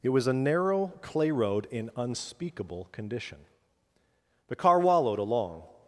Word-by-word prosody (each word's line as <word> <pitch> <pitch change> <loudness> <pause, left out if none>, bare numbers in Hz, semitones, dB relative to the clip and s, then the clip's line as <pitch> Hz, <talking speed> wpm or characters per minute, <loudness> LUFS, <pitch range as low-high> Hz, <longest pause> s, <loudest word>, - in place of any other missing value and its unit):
It 125 - +1
was 130 -1 +2
a 130 - +4
narrow 180 +9 +2
clay 155 0 0
road 105 -7 0
in 115 -2 -7
unspeakable 120 - -7
condition. 110 -7 -9 1.1
The - - -7
car 175 -1 +6
wallowed 175 -12 +4
along. 100 -6 -3
120 Hz, 135 wpm, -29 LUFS, 105-155 Hz, 1.1 s, car